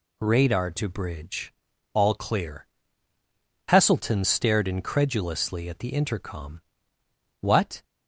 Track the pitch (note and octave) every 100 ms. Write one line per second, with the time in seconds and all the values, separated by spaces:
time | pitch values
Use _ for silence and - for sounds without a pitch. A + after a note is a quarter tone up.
0 | _ _ A2 A#2 C3+ G2 F2+ F2 G2+ F#2+
1 | F2+ E2+ E2+ - - _ _ _ _ G#2+
2 | G2+ G#2+ - G#2+ E2 C#2+ - _ _ _
3 | _ _ _ _ _ _ - F#3+ - D#3+
4 | - G#2 F#2+ - A#2 G#2+ F#2+ F#2 - C#3+
5 | C#3+ A#2+ F2 D#2+ - F2 E2+ E2+ B2 C#3
6 | D3 G#2 - D#2 D2 D#2+ _ _ _ _
7 | _ _ _ _ G2 A#2 G3+ - _ _